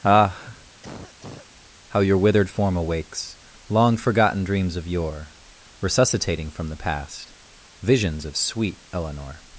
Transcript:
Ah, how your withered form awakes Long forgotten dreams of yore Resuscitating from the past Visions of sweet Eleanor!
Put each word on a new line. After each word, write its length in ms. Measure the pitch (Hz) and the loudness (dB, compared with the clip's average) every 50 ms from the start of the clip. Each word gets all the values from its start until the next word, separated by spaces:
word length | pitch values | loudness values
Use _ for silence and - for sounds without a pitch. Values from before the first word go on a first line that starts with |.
| - | 4
Ah, 320 | 101 101 107 104 95 92 - - - - - - - - - - - - - - - - - - - - - - - - - - - - - - - | 6 6 6 6 4 0 -8 -16 -18 -18 -20 -20 -20 -20 -20 -18 -16 -16 -16 -16 -18 -20 -18 -18 -16 -16 -18 -20 -20 -20 -20 -20 -20 -20 -20 -20 -4
how 120 | - 104 | 0 2
your 180 | 101 95 98 95 | 4 4 4 6
withered 300 | 95 107 104 104 98 | 6 6 6 4 2
form 300 | 92 - - 101 98 90 | 2 0 0 0 0 0
awakes 640 | 87 82 80 82 82 80 - - - - - - - - - - - - - | 0 0 -2 -2 -4 -4 -8 -12 -12 -12 -12 -16 -20 -20 -20 -20 -20 -8 0
Long 260 | 104 110 117 120 117 | 2 4 4 4 4
forgotten 480 | 110 - 127 107 113 107 104 - 98 95 | 2 0 0 4 4 4 4 2 -2 -2
dreams 320 | 90 98 98 95 90 82 | 0 0 0 0 -2 -4
of 100 | 90 82 | -6 -6
yore 440 | 87 87 87 82 78 76 76 78 - - - - - - - - - - - | -4 -2 -2 -2 -4 -6 -8 -14 -16 -20 -20 -20 -20 -20 -20 -20 -20 -10 -6
Resuscitating 720 | - 92 - - 127 - - 101 - 98 85 78 78 78 | -4 -2 2 2 2 2 2 -2 -2 -2 -2 -4 -4 -8
from 160 | - - 82 | -8 -8 -8
the 100 | 78 78 | -8 -8
past 560 | - - 85 78 71 69 - - - - - - - - - - - - - - - | -6 -4 -4 -4 -4 -6 -10 -14 -18 -18 -20 -20 -20 -20 -20 -20 -20 -20 -20 -18 -6
Visions 460 | - 98 135 123 104 85 78 78 76 | 2 2 2 2 2 -2 -2 -4 -8
of 100 | 76 71 | -8 -6
sweet 440 | - - - - 113 113 95 - - - - | -6 -6 -4 -4 -4 -4 -4 -4 -8 -18 -10
Eleanor! 520 | - 90 82 78 73 71 69 67 67 - - - - | -8 -6 -6 -6 -8 -10 -12 -14 -14 -16 -20 -20 -20